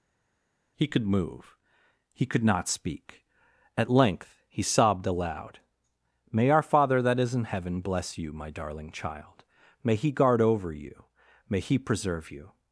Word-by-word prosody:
He 155 Hz, -1 st, 0 dB
could 115 Hz, -6 st, -1 dB
move; 100 Hz, -4 st, -3 dB, 0.6 s
he -, -, -1 dB
could -, -, -1 dB
not 105 Hz, -5 st, +2 dB
speak. -, -, -5 dB, 0.5 s
At 115 Hz, +2 st, +1 dB
length 125 Hz, -9 st, +3 dB
he -, -, -4 dB
sobbed 100 Hz, -4 st, +4 dB
aloud. 90 Hz, -2 st, -5 dB, 0.7 s
'May 115 Hz, +4 st, +3 dB
our 155 Hz, +1 st, +6 dB
Father 145 Hz, -4 st, +4 dB
that 125 Hz, 0 st, +2 dB
is 125 Hz, 0 st, 0 dB
in 120 Hz, -, 0 dB
heaven 90 Hz, -4 st, -5 dB
bless 90 Hz, -1 st, -4 dB
you, 80 Hz, -3 st, -8 dB
my 75 Hz, 0 st, -11 dB
darling 75 Hz, +1 st, -10 dB
child; -, -, -11 dB, 0.4 s
may 110 Hz, -, +3 dB
He 150 Hz, +8 st, -1 dB
guard 130 Hz, -4 st, +4 dB
over 110 Hz, -6 st, +2 dB
you; 75 Hz, -1 st, -15 dB, 0.4 s
may 95 Hz, -, -1 dB
He 130 Hz, +9 st, +1 dB
preserve 95 Hz, -10 st, -4 dB
you! 70 Hz, 0 st, -17 dB
105 Hz, 155 wpm, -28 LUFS, 85-125 Hz, 0.7 s, our